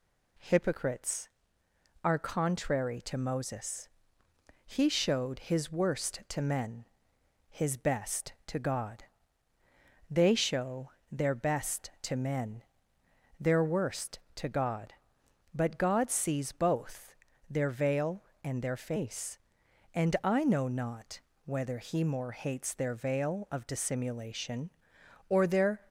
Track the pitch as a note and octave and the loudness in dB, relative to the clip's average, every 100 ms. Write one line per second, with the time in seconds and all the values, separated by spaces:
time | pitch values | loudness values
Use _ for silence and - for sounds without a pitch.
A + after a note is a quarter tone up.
0 | _ _ _ _ - F3 F#3 E3+ C3+ B2 | _ _ _ _ 2 2 2 -2 -4 -4
1 | - - - _ _ _ _ _ _ _ | -6 -6 -10 _ _ _ _ _ _ _
2 | E3+ D#3+ - - E3 F3+ - C#3 B2+ A#2+ | 0 0 0 0 2 0 0 0 0 -4
3 | - C3 B2+ C3 C3 G#2 - - - _ | -6 -2 0 -2 -4 -8 -8 -10 -12 _
4 | _ _ _ _ - _ - - D4 - | _ _ _ _ -20 _ -6 2 2 4
5 | - C3+ B2+ B2+ - E3+ C#3+ D#3+ F#3 C#3+ | 2 2 0 -6 0 0 0 0 0 0
6 | - - - - C#3+ C#3+ A2+ A#2 - _ | -4 -8 -8 -2 0 0 -2 -8 -16 _
7 | _ _ _ _ _ - D3+ C3+ D3+ B2 | _ _ _ _ _ -2 -2 2 2 0
8 | - - - - - D3 C3+ C3 G#2+ A#2 | -2 -6 -8 -14 -8 -4 0 -2 -4 -10
9 | - _ _ _ _ _ _ _ - _ | -20 _ _ _ _ _ _ _ -20 _
10 | - D#3 F3 A3+ - C3+ C3 C3 C3 _ | -2 6 6 6 2 0 -2 -8 -10 _
11 | _ C#3+ C#3+ B2 D3+ D3 - - - _ | _ 0 0 2 2 0 -2 -6 -8 _
12 | - C3 C3 C3+ A2+ A2 _ _ _ _ | -6 -2 -2 -2 -4 -8 _ _ _ _
13 | _ _ _ - D#3 E3 D#3+ F3+ E3 - | _ _ _ -2 2 4 4 2 0 -2
14 | - - _ - D3 C#3 B2+ G#2+ A2+ - | -10 -12 _ -8 -4 0 0 -2 -10 -20
15 | _ _ _ _ _ D3 D#3+ - F#3 G#3 | _ _ _ _ _ -2 -2 2 2 4
16 | B3+ - - C#3+ C3+ - F3 B2+ - - | 2 0 0 0 -2 2 2 2 0 -16
17 | - - _ _ - D3 C#3+ B2 C#3+ C#3+ | -20 -20 _ _ -4 0 0 2 2 4
18 | D#3 F#3+ _ _ C#3 B2+ B2+ B2+ - B2+ | 0 -4 _ _ -4 -2 -2 -4 -2 -4
19 | C3 - - - _ _ _ _ _ E3+ | -2 -6 -10 -12 _ _ _ _ _ 0
20 | E3 F3 F#3 A#3+ D4+ D#3 C3 B2 A#2+ A#2 | 2 4 2 4 4 4 2 -2 -4 -6
21 | - - _ _ - C#3 B2+ A#2+ - E3 | -14 -18 _ _ -6 -4 -2 -4 -2 0
22 | E3 C3+ B2+ A#2+ C#3+ B2+ - - B2+ A#2+ | 0 0 -4 -6 -4 -4 -6 -2 -2 -2
23 | C3+ C3+ C#3+ F#3+ G#3 C#3 A#2 B2+ - B2+ | -2 0 0 -2 -4 -6 -6 -6 -2 -2
24 | B2 A#2 A2+ - - A#2+ D#3+ _ _ _ | -2 -4 -8 -8 -6 -6 -6 _ _ _
25 | - - - F#3+ F#3 F#3+ G3 G#3 - | -20 -20 2 4 4 4 2 0 -10